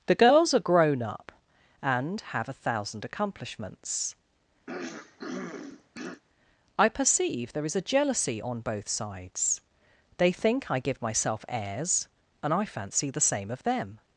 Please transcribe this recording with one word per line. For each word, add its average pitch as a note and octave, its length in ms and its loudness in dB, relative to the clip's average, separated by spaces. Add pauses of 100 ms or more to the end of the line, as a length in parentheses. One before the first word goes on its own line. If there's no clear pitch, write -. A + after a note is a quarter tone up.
The F3+ 80 6
girls D#4+ 380 8
are B3 60 6
grown D#3+ 420 6
up, - 300 -6 (500)
and C#3+ 400 0 (100)
have A#2 180 -2
a C3 40 -8
thousand A2 520 -4
accomplishments. - 1080 -8 (2500)
I G#3 100 6
perceive B3+ 640 0
there D3+ 140 -4
is D#3 100 -4
a F#3 60 0
jealousy B3+ 600 0
on A#2+ 180 -6
both G#2+ 300 -6
sides. - 720 -4 (580)
They F3+ 140 4
think A3+ 380 0
I C3+ 100 0
give B2+ 220 -4
myself A2+ 460 -2
airs, A2+ 600 -4 (340)
and D3+ 100 0
I G3 120 2
fancy A#2+ 460 -4
the D3 100 -4
same G#2 300 0
of B2 140 -8
them. A#2+ 340 -4 (180)